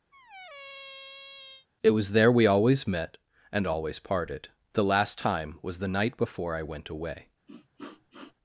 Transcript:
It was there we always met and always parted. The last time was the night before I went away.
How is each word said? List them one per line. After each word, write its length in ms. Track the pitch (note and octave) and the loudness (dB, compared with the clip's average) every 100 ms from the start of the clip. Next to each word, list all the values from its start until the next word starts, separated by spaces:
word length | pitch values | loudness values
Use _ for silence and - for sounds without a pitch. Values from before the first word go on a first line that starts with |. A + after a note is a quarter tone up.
| _ C6+ B5 G5 F#5 C#5+ C#5 C#5 C#5 C5+ C5+ C#5 C#5 C#5 C5+ C5+ _ _ | _ -20 -20 -18 -16 -16 -14 -14 -14 -16 -16 -16 -18 -18 -18 -20 _ _
It 80 | - | 2
was 220 | A2 G2+ | 2 2
there 180 | G#2+ A2 | 6 6
we 160 | A#2+ G#2+ | 8 6
always 400 | G2+ A#2 C3+ - | 6 4 2 0
met 300 | F2 E2 - _ _ _ | -2 -6 -10 _ _ _
and 160 | G2+ F2+ | -2 0
always 320 | D#2+ D#2 - | -2 -2 -6
parted. 520 | - F#2+ D2+ C#2 - _ _ | -4 -4 -2 -8 -12 _ _
The 100 | - | 0
last 340 | G2 G2 G#2 - | 4 4 4 0
time 400 | A2+ F2 D2+ D#2 | 0 -2 -4 -8
was 160 | F2+ F2 | -8 -4
the 100 | F#2+ | -2
night 300 | F#2+ A2+ - | 0 0 0
before 360 | A2+ - E2+ | -4 -2 -4
I 80 | D#2+ | -4
went 280 | D#2+ D#2 - | -6 -8 -8
away. 400 | D#2 D#2+ - - _ _ - _ _ - - _ - - _ | -8 -6 -8 -16 _ _ -20 _ _ -18 -18 _ -20 -20 _